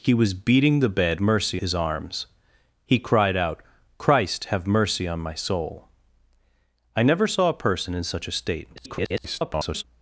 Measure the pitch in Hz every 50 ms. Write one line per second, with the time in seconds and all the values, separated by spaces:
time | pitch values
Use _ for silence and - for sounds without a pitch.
0 | - - 123 113 117 101 95 92 - 117 123 131 139 151 147 147 135 110 95 98
1 | 90 85 82 82 98 107 110 104 - - - 90 95 87 87 87 82 80 78 76
2 | - 82 - - - _ _ _ _ _ _ _ _ _ _ _ _ _ 135 117
3 | - - 123 110 101 98 92 92 87 82 80 - - _ _ _ _ _ _ _
4 | - - 143 131 101 87 - - - - 110 95 85 98 101 110 107 98 - -
5 | 92 87 85 82 82 80 80 - - - 98 87 80 - - 78 - _ _ _
6 | _ _ _ _ _ _ _ _ _ _ _ _ _ _ _ _ _ _ _ 110
7 | 113 131 165 175 220 208 - - 185 170 156 - - 110 92 85 - - 87 87
8 | 87 - - 87 - - - - - - 85 78 - - - - - - - -
9 | - - - - - - - - - - - 78 - - 78 - - _ _ _